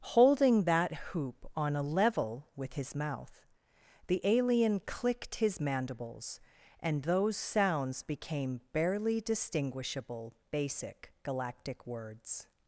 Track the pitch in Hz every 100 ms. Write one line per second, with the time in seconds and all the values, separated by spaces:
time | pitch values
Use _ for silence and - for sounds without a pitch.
0 | - 233 254 277 269 220 170 165 180 156
1 | - 170 135 - - - 147 147 143 165
2 | 220 196 110 120 - - 131 - 131 143
3 | 151 127 127 - _ _ _ _ _ _
4 | - 180 202 233 247 240 226 202 - -
5 | 240 240 - - 214 185 147 135 127 120
6 | 117 113 - - - _ - _ 165 147
7 | 143 180 208 208 - 214 196 170 131 -
8 | - 147 - 151 131 123 _ 156 170 208
9 | 220 226 220 220 - 156 139 131 123 139
10 | - 120 113 _ _ 151 143 - 104 -
11 | - _ - 131 123 120 - 123 - 117
12 | 110 110 - - - _